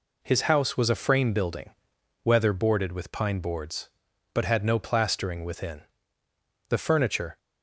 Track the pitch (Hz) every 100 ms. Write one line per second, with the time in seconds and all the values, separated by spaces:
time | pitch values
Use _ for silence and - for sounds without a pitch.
0 | _ _ - 127 - 151 135 - 117 117
1 | - 135 123 104 87 76 - _ _ _
2 | _ _ 113 117 107 92 110 104 95 90
3 | - - 107 98 87 85 78 - - _
4 | _ _ _ - 95 113 104 113 - 113
5 | 107 - 95 85 85 82 87 76 - _
6 | _ _ _ _ _ _ _ 117 - 160
7 | 123 - 82 - _ _